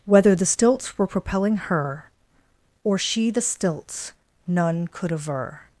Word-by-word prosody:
Whether 200 -1 +8
the 190 +1 0
stilts 245 +7 +3
were 200 - +2
propelling 195 +2 -1
her, 150 -7 -3 0.8
Or 205 -3 +2
she 225 +4 +1
the 240 +1 -1
stilts, 195 -8 -3 0.4
none 170 -1 0
could 175 0 -6
aver. 150 -6 -6
190 Hz, 135 wpm, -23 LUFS, 170-210 Hz, 0.8 s, Whether